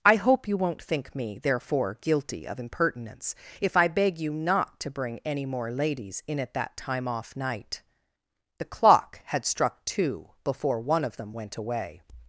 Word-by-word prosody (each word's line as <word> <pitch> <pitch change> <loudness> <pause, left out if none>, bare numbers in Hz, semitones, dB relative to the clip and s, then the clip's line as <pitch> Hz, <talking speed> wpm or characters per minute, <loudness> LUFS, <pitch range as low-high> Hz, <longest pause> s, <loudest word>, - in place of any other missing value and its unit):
I 205 +1 +11
hope 255 +3 +4
you 205 -1 +1
won't 180 -3 -1
think 145 -5 -3
me, 115 -7 -5
therefore, 130 -5 0
guilty 150 -3 -1
of - - -7
impertinence, 120 -2 -2 0.3
if 190 -2 +2
I 175 -1 +9
beg 185 0 +2
you 155 -1 -2
not 170 +5 +1
to - - -4
bring 130 -4 -5
any 145 -2 -3
more 125 -3 -4
ladies 130 -7 -3
in 150 -1 -3
at 125 -2 -5
that - - -3
time 130 -1 -4
off 115 -2 -5
night. 130 -5 -5 0.7
The - - -6
clock - - +6
had - - -2
struck - - +1
two - - -1
before 115 - 0
one 155 +7 +2
of 120 - -4
them 105 -1 -10
went 110 -3 -9
away." 115 -5 -5
135 Hz, 180 wpm, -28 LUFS, 120-160 Hz, 0.7 s, I